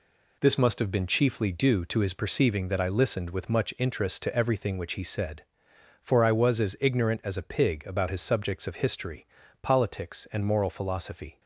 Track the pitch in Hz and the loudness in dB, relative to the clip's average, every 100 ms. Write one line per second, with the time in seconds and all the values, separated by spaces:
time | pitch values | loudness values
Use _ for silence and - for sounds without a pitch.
0 | _ _ _ _ 143 - 123 - 104 98 | _ _ _ _ 2 4 2 2 -2 -2
1 | 92 - 139 - 104 87 135 104 85 113 | 0 2 0 2 -2 2 2 2 0 0
2 | 98 - 104 - 131 98 92 95 92 101 | 0 -2 -2 2 2 2 -2 -2 0 2
3 | 131 - 87 92 - 113 104 - 127 - | 2 0 -2 -6 0 0 0 -2 -4 -2
4 | 98 - 107 120 117 107 104 92 85 - | -2 -2 0 0 0 0 -2 -4 -6 -4
5 | 90 - 85 76 _ _ _ _ _ _ | -2 -2 -4 -8 _ _ _ _ _ _
6 | - 123 113 110 120 113 104 - 135 123 | 2 4 6 4 2 2 0 0 0 2
7 | 113 110 104 95 - - 120 80 101 92 | 0 0 -4 -6 -6 0 0 0 -6 -4
8 | 92 95 - 113 104 95 - - - - | -2 0 0 0 -2 -4 -4 -2 -2 -2
9 | 87 76 _ _ - _ - 131 113 - | -4 -12 _ _ -20 _ 0 2 2 -4
10 | 87 - - 107 101 107 95 - 95 92 | -8 -8 -6 -4 0 0 0 -2 -4 -2
11 | - - 73 _ | -4 -6 -14 _